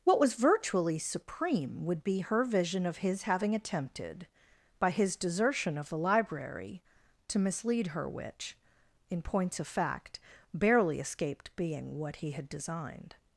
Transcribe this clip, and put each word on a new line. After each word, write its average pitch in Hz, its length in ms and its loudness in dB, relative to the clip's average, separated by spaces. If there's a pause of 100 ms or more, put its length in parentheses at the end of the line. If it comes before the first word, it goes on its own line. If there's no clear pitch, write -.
What 370 160 6
was 262 140 6
virtually 208 640 4
supreme 165 880 -2
would 170 180 -2
be 190 160 0
her 214 240 2
vision 185 420 2
of 175 120 -2
his 190 280 -2
having 208 300 2
attempted, 143 760 -6 (520)
by 185 100 4
his 190 260 2
desertion 185 600 0
of 147 140 -6
the 160 80 -2
library, 170 840 -2 (460)
to - 100 0
mislead 202 500 0
her 147 200 -4
which - 480 -10 (540)
in 170 120 -2
points 185 380 0
of 151 80 -6
fact - 520 -4 (340)
barely 190 460 4
escaped - 560 -6
being 143 420 -4
what 147 180 -6
he 151 160 -6
had 139 160 -8
designed. 156 680 -10 (200)